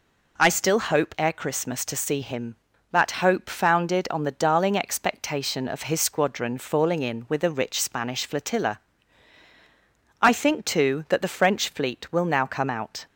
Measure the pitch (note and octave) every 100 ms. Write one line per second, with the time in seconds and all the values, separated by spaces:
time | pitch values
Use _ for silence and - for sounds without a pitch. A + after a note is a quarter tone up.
0 | _ _ _ - E3 - F#3+ G#3 - D#3
1 | D#3+ - D#3 - D3 - - B2 - C#3+
2 | - C#3+ B2+ A#2+ A#2 A2+ _ _ _ F3
3 | - - F#3 F#3 - - F3 E3+ F3 F3+
4 | F3+ D#3+ C#3+ C3+ D#3 D#3+ G3 G3+ - -
5 | - - - C#3+ C3+ C3+ C3 - B2+ D#3+
6 | - - C#3+ - A#2+ B2+ - D3+ D#3+ E3+
7 | B2 A#2 A#2+ D3+ F3 C#3+ - - - B2+
8 | A#2+ B2+ - D3 - A#3 C3 G#2+ _ _
9 | _ _ _ - - _ _ _ _ _
10 | _ _ A#3 A#3 C#4+ D4+ - F3 C#3 C#3
11 | D#3+ - F#3 - F#3 G#3 - - C3+ A#2
12 | - E3+ F3 C#3+ C3 - C3+ A#2 A2 -
13 | -